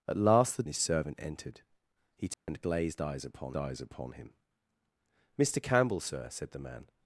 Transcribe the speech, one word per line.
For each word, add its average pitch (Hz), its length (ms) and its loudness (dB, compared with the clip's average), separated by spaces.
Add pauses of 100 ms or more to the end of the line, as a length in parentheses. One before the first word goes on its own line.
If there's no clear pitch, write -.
At - 100 -2
last 110 400 8
the 123 100 -2
his 73 100 -6
servant 76 440 0
entered. - 400 -10 (540)
He 95 120 -6
turned - 360 -8
glazed 85 400 0
eyes 71 240 -4
upon 65 320 -10
eyes 67 260 -4
upon 62 320 -10
him. - 200 -16 (1040)
"Mister 139 240 2
Campbell, 123 400 4
sir," 62 300 -8
said - 220 -8
the 69 120 -10
man. 62 240 -12 (180)